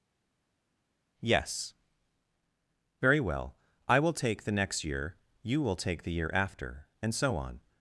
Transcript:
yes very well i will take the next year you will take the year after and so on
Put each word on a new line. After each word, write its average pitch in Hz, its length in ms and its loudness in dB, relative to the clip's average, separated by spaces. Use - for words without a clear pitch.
yes - 520 0
very 139 200 6
well 69 340 -2
i 127 100 6
will 160 140 4
take 110 300 -2
the 107 80 -2
next 98 340 0
year 71 320 -4
you 131 180 0
will 101 160 0
take 87 260 -4
the 87 100 -4
year 82 200 -2
after 71 540 -4
and 110 140 -2
so 127 220 -2
on 64 240 -8